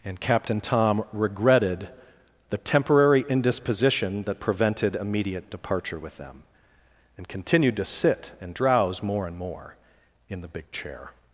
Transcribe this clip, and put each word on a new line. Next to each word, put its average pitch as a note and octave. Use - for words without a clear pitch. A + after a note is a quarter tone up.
And F#2
Captain A2+
Tom A2
regretted G2+
the -
temporary C#3+
indisposition A#2
that G2
prevented G#2
immediate G2
departure F2+
with D2+
them, C2+
and F#2
continued B2
to G2+
sit -
and F2
drowse A#2
more G2+
and E2+
more D2
in F#2+
the E2+
big D#2+
chair. C2